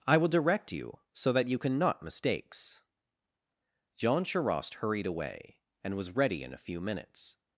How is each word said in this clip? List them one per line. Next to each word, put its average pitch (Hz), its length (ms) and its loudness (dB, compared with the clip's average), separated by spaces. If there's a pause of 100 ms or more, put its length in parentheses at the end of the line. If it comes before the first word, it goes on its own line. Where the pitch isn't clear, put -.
I 143 100 8
will 165 100 6
direct 165 440 2
you, 62 280 -8 (140)
so - 200 2
that 123 160 4
you 127 100 0
can 131 200 0
not 165 240 0
mistakes." - 800 -4 (1120)
Jean 131 260 2
Charost 117 520 -2
hurried 107 320 -2
away, 80 540 -6 (220)
and 98 140 -4
was 92 180 -6
ready 104 300 0
in 64 80 -10
a 64 60 -12
few 87 220 -8
minutes. - 580 -6 (180)